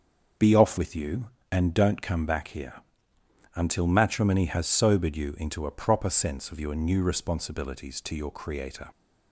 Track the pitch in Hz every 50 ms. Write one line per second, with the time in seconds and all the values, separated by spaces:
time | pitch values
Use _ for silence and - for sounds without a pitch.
0 | _ _ _ _ _ _ _ _ 107 107 107 107 110 - - - 82 - - 80
1 | 73 73 82 127 117 - _ _ _ _ - 92 90 87 85 107 101 101 104 -
2 | - - 87 82 80 76 80 78 - - - 78 69 62 - - _ _ _ _
3 | _ _ _ _ _ _ _ _ _ _ _ 87 87 82 - - 87 85 90 104
4 | 110 104 - - 110 101 92 95 90 82 - 90 82 - - - 117 107 104 95
5 | 85 80 73 78 76 71 - - 78 76 - 85 76 71 - - - - 110 -
6 | - 92 - - - 80 69 67 - - 76 76 76 73 73 80 80 82 95 95
7 | 90 90 85 - - - 85 80 - - 73 73 69 67 65 - - 67 - -
8 | _ - 82 76 73 71 - - - 80 76 69 67 67 - - - - _ _
9 | _ _ _ _ _ _